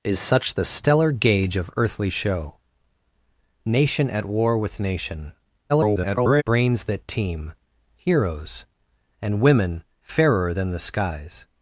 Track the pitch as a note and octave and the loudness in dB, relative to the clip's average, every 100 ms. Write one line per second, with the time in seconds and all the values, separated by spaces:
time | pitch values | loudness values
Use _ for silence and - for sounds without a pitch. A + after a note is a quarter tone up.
0 | G#2 G2 - C3 - - F2+ - - D3+ | 0 0 2 2 0 -2 0 2 2 2
1 | D#3+ B2+ A#2+ G2+ F#2+ F#2 F2 - A2+ - | 2 2 2 2 0 -2 -4 -2 -2 -2
2 | G2 - G#2 F2+ D2+ - _ _ _ _ | -4 -2 -2 -4 -6 -16 _ _ _ _
3 | _ _ _ _ _ _ A2+ A#2+ D3 - | _ _ _ _ _ _ -2 0 2 0
4 | C3+ G#2 G2+ G#2+ A2+ A2+ G#2 - G2 F#2 | 0 -2 -2 0 2 0 -2 -4 -4 -4
5 | - D#2+ D2+ - _ _ _ D3+ G#2+ G2+ | -6 -10 -12 -16 _ _ _ 2 2 2
6 | G2 G2 - C#3+ D3 A#2 B2 A#2+ - G2+ | 0 0 2 2 2 2 2 0 -2 -6
7 | - - G2 E2 D#2 - _ _ _ _ | -4 -4 -4 -4 -10 -14 _ _ _ _
8 | - E3+ F#2+ D#2 D#2 - - _ _ _ | 0 2 0 -4 -10 -12 -14 _ _ _
9 | _ _ G#2 G#2 C3+ C3 F2+ E2+ - _ | _ _ -4 2 4 4 2 -4 -12 _
10 | - - D#3 G2+ F2 E2+ F#2 F2 - - | -6 2 4 4 0 -2 -2 -2 -2 -2
11 | F#2+ D#2 D2+ - - _ | -4 -6 -12 -18 -20 _